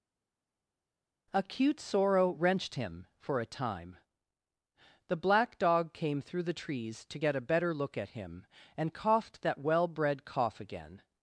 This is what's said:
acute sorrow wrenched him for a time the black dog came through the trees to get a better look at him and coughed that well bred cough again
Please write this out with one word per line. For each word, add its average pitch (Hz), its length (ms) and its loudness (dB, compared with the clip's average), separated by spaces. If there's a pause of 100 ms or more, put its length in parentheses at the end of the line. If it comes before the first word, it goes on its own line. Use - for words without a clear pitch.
(1300)
acute 262 460 0
sorrow 190 520 4
wrenched 180 440 0
him 90 320 -6 (120)
for 131 240 -2
a 113 40 -4
time 92 520 -6 (1080)
the 180 100 -2
black 202 400 2
dog 170 340 2
came 147 300 -2
through 175 220 -4
the 170 100 -2
trees 113 500 -6
to - 160 -12
get 147 180 0
a 131 60 0
better 165 320 0
look 143 240 -4
at 104 120 -4
him 90 360 -10 (320)
and 156 160 -2
coughed - 480 0
that - 180 -2
well 160 300 2
bred 147 380 -2
cough 120 340 -2
again 90 440 -12 (180)